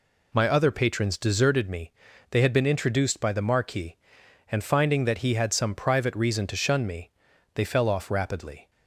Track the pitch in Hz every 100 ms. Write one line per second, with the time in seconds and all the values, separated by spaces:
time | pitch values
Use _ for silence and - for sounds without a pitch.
0 | _ _ _ 113 113 147 147 - 120 -
1 | 101 - 113 101 131 135 95 87 82 _
2 | - - _ 120 127 127 135 147 135 120
3 | 135 - 110 104 104 127 - 104 82 -
4 | _ - - _ _ 110 - 143 147 143
5 | 117 113 127 113 113 - 113 98 - 131
6 | 123 107 117 110 98 98 - 139 113 85
7 | 85 _ _ _ _ - 104 127 113 98
8 | - 98 92 92 78 71 _ _